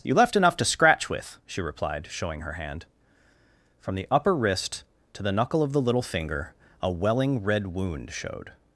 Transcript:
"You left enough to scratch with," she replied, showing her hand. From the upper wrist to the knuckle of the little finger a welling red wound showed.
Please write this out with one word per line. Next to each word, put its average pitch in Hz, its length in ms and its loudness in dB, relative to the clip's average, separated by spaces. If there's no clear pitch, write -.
"You 135 120 0
left 233 200 6
enough 185 220 4
to 117 80 0
scratch - 460 4
with," - 340 -6
she - 160 -6
replied, 76 460 -4
showing 80 340 -6
her 76 120 -8
hand. 73 340 -8
From - 140 -6
the 95 160 -4
upper 175 260 4
wrist 104 480 0
to - 80 -12
the 101 100 0
knuckle 120 300 0
of 139 120 0
the 143 80 2
little 120 200 0
finger 78 540 -6
a 92 80 0
welling 113 540 0
red 104 240 0
wound 87 440 -6
showed. - 420 -10